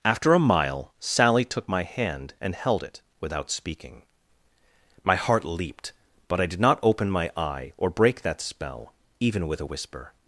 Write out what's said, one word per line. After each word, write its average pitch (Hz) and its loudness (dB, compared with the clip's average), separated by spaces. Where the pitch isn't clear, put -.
After 117 2
a 180 6
mile 76 2
Sally 120 2
took - -8
my 92 -2
hand 78 -6
and 95 -4
held 110 0
it - -14
without 76 -6
speaking. - -10
My 92 4
heart 110 2
leaped, 85 -8
but 90 0
I 90 2
did 85 -8
not 120 4
open 107 2
my 87 0
eye 69 -6
or 92 0
break 117 4
that 82 -4
spell 76 -10
even 104 0
with 76 -2
a 76 -4
whisper. 69 -10